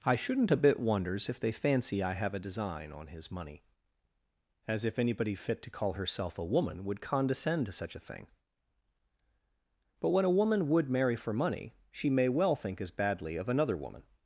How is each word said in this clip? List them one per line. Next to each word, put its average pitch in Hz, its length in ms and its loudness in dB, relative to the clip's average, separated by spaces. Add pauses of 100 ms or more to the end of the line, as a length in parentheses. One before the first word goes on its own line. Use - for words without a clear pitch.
I 127 120 4
shouldn't 254 360 2
a 139 60 6
bit 139 220 6
wonders 101 500 0
if 127 100 -6
they 113 120 0
fancy 120 500 0
I 92 120 0
have 98 200 -2
a 101 60 -4
design 92 520 -6
on 78 160 -12
his 82 220 -12
money 78 340 -8 (1040)
as 110 180 -2
if 110 140 0
anybody 113 360 0
fit - 280 -4
to - 60 -12
call 101 240 -2
herself 92 440 -4
a 87 80 -4
woman 98 400 0
would 101 160 -4
condescend 139 640 0
to 101 60 -6
such - 240 -8
a - 40 -10
thing! - 280 -14 (1700)
But 165 100 0
when 185 160 4
a 185 40 4
woman 202 400 4
would 156 200 4
marry 127 260 2
for 110 180 -4
money, 117 400 -2 (160)
she - 200 -2
may 127 200 4
well 156 260 2
think 92 240 -6
as 92 120 -6
badly 95 440 0
of 90 140 -2
another 127 260 2
woman." 62 280 -10 (220)